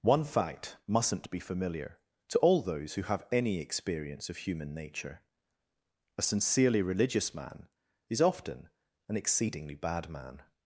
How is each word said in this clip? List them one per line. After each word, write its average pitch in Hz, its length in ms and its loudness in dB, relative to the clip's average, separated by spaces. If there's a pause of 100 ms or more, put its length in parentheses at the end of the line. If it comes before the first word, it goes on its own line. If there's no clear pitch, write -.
One 139 220 6
fact - 540 -2 (100)
mustn't 110 420 0
be 87 100 -6
familiar 85 600 -4 (300)
to - 100 2
all 175 220 6
those 76 340 -4
who 98 80 -2
have 98 280 -2
any 120 280 2
experience 76 720 -6
of 87 80 -8
human 78 360 -4
nature 76 480 -10 (960)
a - 40 -4
sincerely 110 640 4
religious 98 500 2
man 78 340 -12 (400)
is 117 140 0
often 156 480 0 (400)
an 104 80 -2
exceedingly 76 560 -2
bad 82 340 -4
man. 67 360 -12 (220)